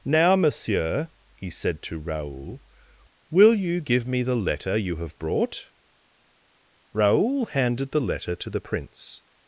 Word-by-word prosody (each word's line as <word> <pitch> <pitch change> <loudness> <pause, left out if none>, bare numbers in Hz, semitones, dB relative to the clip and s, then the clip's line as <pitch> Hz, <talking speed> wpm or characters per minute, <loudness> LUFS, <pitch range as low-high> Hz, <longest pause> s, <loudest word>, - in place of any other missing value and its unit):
"Now, 160 +6 +5
monsieur," 150 - +1 0.2
he 95 -2 -9
said - - -1
to 80 - -6
Raoul, 75 -4 -8 0.7
"will 205 +7 +8
you 175 -5 -1
give 125 -4 +1
me 125 -1 0
the 125 0 0
letter 95 -3 -1
you 95 -5 -1
have 85 -2 -9
brought?" - - -2 1.2
Raoul 215 - +3
handed 135 - -1
the 150 - +1
letter 90 -6 -3
to - - -6
the - - -4
prince. - - -5
125 Hz, 140 wpm, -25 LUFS, -, 1.2 s, will